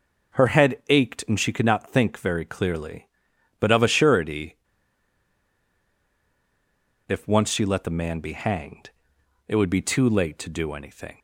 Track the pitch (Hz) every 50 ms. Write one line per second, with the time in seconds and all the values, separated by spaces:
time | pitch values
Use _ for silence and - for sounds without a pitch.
0 | _ _ _ _ _ _ _ - 131 123 - 156 143 135 123 - _ - 139 147
1 | 127 - - - - - 110 95 - - 113 - 113 113 107 101 - - - 135
2 | 117 95 - - - 95 85 85 80 _ - - 98 92 85 80 76 78 82 -
3 | _ _ _ _ _ _ _ _ _ _ _ _ - 107 113 117 117 107 - -
4 | 151 151 127 95 80 78 73 76 78 80 _ _ _ _ _ _ _ _ _ _
5 | _ _ _ _ _ _ _ _ _ _ _ _ _ _ _ _ _ _ _ _
6 | _ _ _ _ _ _ _ _ _ _ _ _ _ _ _ _ _ _ _ _
7 | _ - 98 - - - 104 107 104 - - - 110 98 98 90 - 90 82 82
8 | 85 85 82 80 78 78 78 - - 113 101 82 71 - - - _ - _ _
9 | _ _ _ _ _ _ _ _ _ - 110 107 101 87 92 92 90 - - 135
10 | 131 120 107 101 90 78 73 - - 85 80 87 82 76 73 73 71 - - -
11 | - 78 - _